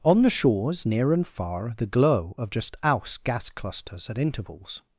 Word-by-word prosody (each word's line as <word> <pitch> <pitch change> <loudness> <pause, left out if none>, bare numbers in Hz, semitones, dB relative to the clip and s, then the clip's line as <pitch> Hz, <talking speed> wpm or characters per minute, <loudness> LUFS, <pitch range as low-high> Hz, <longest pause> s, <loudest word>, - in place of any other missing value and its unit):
On 175 +10 +6
the 250 - +6
shores, 135 - +3
near 120 +7 +2
and 175 +1 +1
far, 90 +6 -7
the 115 - -2
glow 115 - +2
of 115 -4 -6
just 110 +1 -1
aus - - +1
gas - - -3
clusters 90 - -9
at 110 - -8
intervals. 135 - -5
115 Hz, 180 wpm, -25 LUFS, 105-155 Hz, -, On